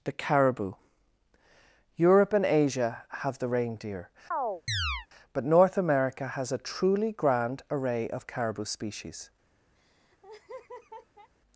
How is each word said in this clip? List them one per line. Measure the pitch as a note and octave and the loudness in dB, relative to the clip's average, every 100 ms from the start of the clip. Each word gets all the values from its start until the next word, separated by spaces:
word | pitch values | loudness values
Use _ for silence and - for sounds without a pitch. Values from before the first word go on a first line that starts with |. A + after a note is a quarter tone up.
The | - | -8
Caribou | - - D3 C3+ B2 G2 - _ _ _ _ _ _ _ _ _ _ _ | -8 2 4 4 2 -6 -8 _ _ _ _ _ _ _ _ _ _ _
Europe | - E3+ G3 G3 | 2 6 6 6
and | G#3 | 2
Asia | F3+ D#3 D3 C3 A#2 A2+ - | 4 4 2 2 -2 -2 -14
have | - C#3+ B2+ | -6 -6 -4
the | B2 | -2
reindeer, | B2 A#2+ A2 G#2+ F#2+ - _ - - D5 C5+ - C6+ C6+ C6+ A5 - _ | -2 -2 -6 -8 -8 -10 _ -8 -4 -4 -6 -6 -4 -4 -6 -10 -20 _
but | C#3 | -6
North | B2 E3 F#3 G3+ | 4 6 6 2
America | F3 C#3 C3 - C3+ | 2 2 0 -4 -8
has | - B2+ | -6 -4
a | B2+ | -6
truly | - - F#3 G3 A3 | -6 -2 0 2 -2
grand | G#3 D3 B2 A#2+ C3+ - | 0 2 2 0 -6 -6
array | D3 C3 A#2 A2+ | -2 -2 -2 -4
of | B2 - | -6 -8
caribou | - A2+ G#2+ | -4 -4 -4
species. | G#2+ - G#2+ - E2 - - _ _ _ _ _ _ _ _ _ G4 G#4+ _ B4 _ B4 _ A4 A4+ G#4 A4 _ _ | -6 -6 -8 -8 -14 -14 -18 _ _ _ _ _ _ _ _ _ -20 -20 _ -16 _ -20 _ -20 _ -20 -20 _ _